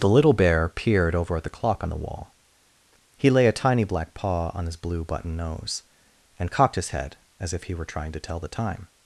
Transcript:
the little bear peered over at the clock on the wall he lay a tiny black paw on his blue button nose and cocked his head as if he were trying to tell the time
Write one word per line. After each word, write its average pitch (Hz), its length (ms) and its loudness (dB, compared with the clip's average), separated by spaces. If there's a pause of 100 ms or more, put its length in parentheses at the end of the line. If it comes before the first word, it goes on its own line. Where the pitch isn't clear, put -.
the 98 80 4
little 143 240 8
bear 85 340 4
peered 87 460 2
over 85 240 -2
at 80 60 -4
the - 80 -8
clock - 320 -2
on 82 80 -4
the 82 40 -6
wall - 380 -10 (840)
he 139 120 4
lay 127 160 6
a 110 60 6
tiny 123 320 2
black 87 320 -4
paw 87 400 -2
on 87 100 -4
his 82 100 -6
blue 85 300 -6
button 82 320 -6
nose 82 460 -8 (560)
and 87 100 -2
cocked 135 240 2
his - 160 -4
head 67 280 -8 (220)
as 90 140 -6
if 87 120 -8
he 92 100 -6
were 82 100 -8
trying 78 280 -8
to 78 60 -8
tell 82 200 -8
the - 80 -8
time 98 400 -6 (180)